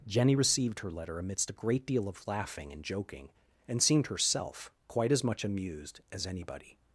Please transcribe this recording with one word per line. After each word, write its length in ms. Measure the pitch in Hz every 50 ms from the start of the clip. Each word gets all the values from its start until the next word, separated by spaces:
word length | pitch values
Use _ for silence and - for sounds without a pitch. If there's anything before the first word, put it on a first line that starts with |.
| -
Jenny 280 | 110 95 127 123 135 139
received 460 | 139 135 - - - 127 120 104 -
her 120 | - 95
letter 280 | 82 82 82 85 82 85
amidst 320 | 90 92 98 - - -
a 40 | 101
great 320 | - - 113 123 131 131
deal 220 | - 131 120 101
of 200 | 98 95 - -
laughing 440 | - 101 104 95 - - - 73 71
and 120 | 71 76 73
joking, 460 | - 92 101 98 - - 67 67 - _ _ _ _ _ _ _
and 140 | - 120 120
seemed 260 | - - 151 151 135
herself 640 | - 101 - - - - - 90 78 - - - - _ _ _
quite 240 | - - 117 113 117
as 120 | 143 131 135
much 200 | 120 107 - -
amused 560 | 104 101 98 95 92 78 76 73 - - - _ _
as 140 | - - 87
anybody. 520 | 92 92 90 85 - 67 71 - - - _ _ _